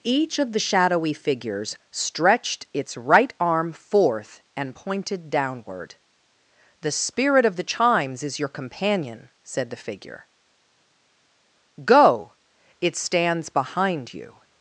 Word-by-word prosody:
Each 295 +6 0
of 280 -5 0
the 215 - -1
shadowy 180 -6 +2
figures 115 -9 -5
stretched - - +1
its - - -6
right 155 - +5
arm 165 -1 +1
forth, 150 - 0
and 135 -2 -7
pointed 195 -3 -7
downward. 125 -10 -5 0.8
'The 150 -1 -3
Spirit 260 - +3
of 210 -6 +2
the 180 - -5
Chimes 175 - +1
is 145 -2 -6
your 145 -2 -3
companion,' 145 - -5
said - - -6
the - - -12
figure. - - -13 1.6
'Go! - - +7 0.5
It 170 -2 -1
stands 170 -2 0
behind 160 -1 -2
you! - - -16
165 Hz, 120 wpm, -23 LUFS, 135-200 Hz, 1.6 s, Go